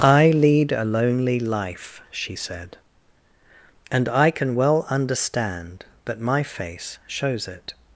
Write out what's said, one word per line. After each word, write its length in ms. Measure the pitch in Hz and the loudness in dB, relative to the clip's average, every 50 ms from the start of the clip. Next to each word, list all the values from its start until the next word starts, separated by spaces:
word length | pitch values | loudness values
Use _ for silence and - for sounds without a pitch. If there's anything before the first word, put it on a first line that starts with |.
| - | 8
"I 280 | 135 139 143 156 165 | 6 8 8 6 6
lead 400 | 160 156 147 147 147 151 151 143 | 6 6 6 6 6 4 4 2
a 120 | 135 113 113 | 0 -2 -2
lonely 560 | 110 107 113 120 123 123 127 127 127 123 120 | 0 0 2 2 2 2 0 0 0 0 -2
life," 600 | 117 113 110 104 98 92 87 - - - - - - _ | -2 -2 -2 -4 -4 -6 -8 -12 -16 -18 -18 -20 -20 _
she 260 | - - - - 98 | -10 -10 -10 -10 -10
said; 420 | - - - 92 85 85 90 - - _ _ _ _ _ _ _ _ _ _ _ _ _ _ - - - _ _ _ _ - | -10 -10 -10 -10 -14 -14 -16 -20 -20 _ _ _ _ _ _ _ _ _ _ _ _ _ _ -20 -20 -20 _ _ _ _ -2
"and 180 | - 127 123 123 | 0 0 0 2
I 220 | 120 131 147 165 | 4 4 4 4
can 240 | 160 - 151 131 120 | 4 0 -4 -2 0
well 320 | 120 127 143 156 160 165 - | 0 2 2 2 0 0 -2
understand 960 | 135 139 135 131 131 - - - - 120 113 101 90 87 85 85 92 95 - - _ _ _ | -2 -2 -2 -2 -2 -4 -4 -4 -4 -4 -4 -4 -6 -8 -12 -14 -16 -20 -20 -20 _ _ _
that 140 | - 113 107 | -10 -8 -4
my 220 | 113 120 131 143 | -2 -2 0 0
face 560 | 143 - - - 95 85 87 90 - - - - _ | -2 -4 -8 -10 -10 -10 -10 -12 -14 -16 -16 -18 _
shows 420 | - - - 139 139 127 107 - | -14 -8 -6 -4 -4 -4 -4 -8
it. 280 | - 92 87 _ - - _ _ _ _ | -10 -12 -14 _ -18 -18 _ _ _ _